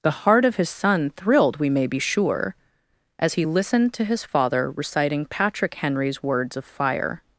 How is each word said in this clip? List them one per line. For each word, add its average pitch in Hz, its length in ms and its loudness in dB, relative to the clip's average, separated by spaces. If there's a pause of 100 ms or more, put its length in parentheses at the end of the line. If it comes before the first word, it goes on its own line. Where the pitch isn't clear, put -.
The 156 80 2
heart 226 340 4
of 254 100 2
his 170 140 0
son 175 420 0
thrilled, 220 460 2
we 147 120 0
may 139 160 2
be 127 140 -4
sure, 131 560 -2 (640)
as 165 160 0
he 170 100 0
listened 196 500 2
to 226 120 -2
his 226 180 -2
father 127 480 0
reciting 147 540 -2
Patrick - 500 -2
Henry's 139 460 -2
words 127 340 -2
of 135 80 -8
fire. - 580 -4 (160)